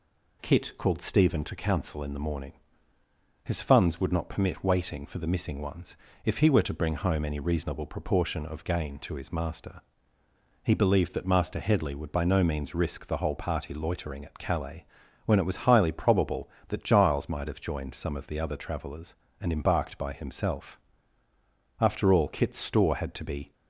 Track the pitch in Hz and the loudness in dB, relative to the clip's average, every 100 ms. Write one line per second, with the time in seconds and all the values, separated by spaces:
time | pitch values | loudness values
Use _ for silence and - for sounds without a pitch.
0 | _ _ _ _ - 131 - - 98 82 | _ _ _ _ 2 2 2 -2 0 0
1 | - 107 90 78 76 92 104 87 - 76 | 2 4 4 2 -4 -4 0 0 -2 -6
2 | 71 71 76 71 67 - _ _ _ _ | -6 -4 -4 -4 -8 -16 _ _ _ _
3 | _ _ _ _ - 110 - 127 90 - | _ _ _ _ -6 -6 4 6 6 2
4 | 90 90 - - 95 - 95 92 - 73 | 0 0 -2 -2 0 0 0 0 0 -8
5 | 69 92 80 90 - 71 73 85 - - | -8 -6 -2 -2 -2 -6 -8 -10 -14 -16
6 | - _ - - 156 127 - 80 82 78 | -20 _ -4 2 4 4 4 0 0 2
7 | 95 78 76 73 76 85 78 73 73 - | 0 0 0 -2 0 0 -2 -6 -6 -8
8 | - 95 85 87 76 78 - 85 76 71 | 0 2 2 -4 -8 -8 -2 -2 -2 -8
9 | - 73 67 82 82 78 - - _ _ | -8 -8 -6 -4 -4 -6 -12 -16 _ _
10 | _ _ _ _ _ _ - 101 98 98 | _ _ _ _ _ _ 0 2 4 4
11 | 87 - 92 92 87 82 101 104 76 71 | 2 -2 2 2 2 -4 0 0 0 -6
12 | 76 85 85 95 87 76 73 85 82 - | -4 0 4 4 4 0 -2 -2 -2 -2
13 | - 76 80 73 - 80 - 76 80 90 | -6 -2 -2 -2 -2 -4 -4 -6 -4 -4
14 | 76 71 73 - - 85 69 78 _ _ | -6 -10 -12 -12 -4 -2 -2 -12 _ _
15 | _ _ - 104 87 - - 120 85 78 | _ _ 2 2 2 0 4 6 4 2
16 | - 101 76 67 69 - - - - 110 | 2 2 2 -4 -8 -18 -10 -8 2 4
17 | 92 71 - 76 71 71 - 73 67 - | 4 2 -2 -6 -6 -8 -6 -6 -6 -6
18 | 80 73 - 76 78 73 - 76 71 76 | -6 -6 -6 -4 -4 -6 -6 -6 -6 -10
19 | 82 - _ _ 92 78 82 82 73 - | -14 -20 _ _ -2 0 2 2 0 -6
20 | 71 71 71 - 98 69 - - _ _ | -8 -6 -8 -4 -2 -4 -8 -20 _ _
21 | _ _ _ _ _ _ _ _ 110 - | _ _ _ _ _ _ _ _ 0 2
22 | 98 92 73 - 120 - - 110 90 71 | 4 6 4 -2 -2 0 0 2 2 0
23 | 76 - 76 71 71 _ | -4 -6 -6 -6 -8 _